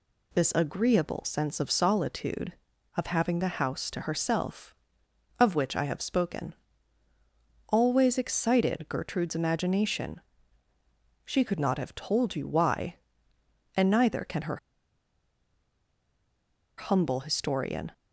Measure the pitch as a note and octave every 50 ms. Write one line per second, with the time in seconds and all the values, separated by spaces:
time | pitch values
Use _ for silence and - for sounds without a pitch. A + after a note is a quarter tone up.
0 | _ _ _ _ _ _ - F3+ E3 - - E3 E3+ C#3+ - F3+ A3 B3+ A#3+ F#3
1 | D#3 - - - - - - - D3+ D3 - - C#3+ - - - F3+ F3+ G#3+ G#3
2 | D3+ - - - - - - - - F3 - _ _ _ _ _ _ _ _ -
3 | E3 - F3 E3 E3+ - E3+ E3+ F3+ F#3 - - D#3 C3 C#3 - - - - -
4 | - - D#3 - - - A#3 F3+ - - - - - - _ _ _ _ _ _
5 | _ _ _ _ _ _ _ - A3+ G3+ F3 D3+ C3+ - - F#2 C#3+ C#3+ B2+ -
6 | - - - F3+ F3 E3+ - - - - - _ _ _ _ _ _ _ _ _
7 | _ _ _ _ _ _ _ _ _ _ _ _ _ - - A3 A#3+ B3 B3 C4
8 | C4 B3+ A#3+ C4 B3 - - - - A3 B3 B3+ G3+ B2+ - - D#3 _ - -
9 | - - - F#3 F3 E3 - E3 E3 D#3+ E3 D#3+ - F3+ F#3 G3+ G#3+ G#3+ - -
10 | - - - E3+ _ _ _ _ _ _ _ _ _ _ _ _ _ _ _ _
11 | _ _ _ _ _ - - C4+ B3 - G3 C#3+ D3 C3 C3 C#3+ B2+ - - -
12 | - - G3 A#3+ B3+ G3 - D#3 C#3 C#3+ C#3 D#3+ E3+ D3 G2 - G#2+ F3 - _
13 | _ _ _ _ _ _ _ _ _ _ _ _ _ _ _ - F#3+ F#3+ G#3 A#3
14 | B3+ A#3+ - - - - - - D3 D#3 - - _ _ _ _ _ _ _ _
15 | _ _ _ _ _ _ _ _ _ _ _ _ _ _ _ _ _ _ _ _
16 | _ _ _ _ _ _ _ _ _ _ _ _ _ _ _ - - - G3 F#3+
17 | F3 C#3 B2+ C3 C3 D#3 - - - D3+ C#3 C3+ - - - D#2 E2 E3+ - _
18 | _ _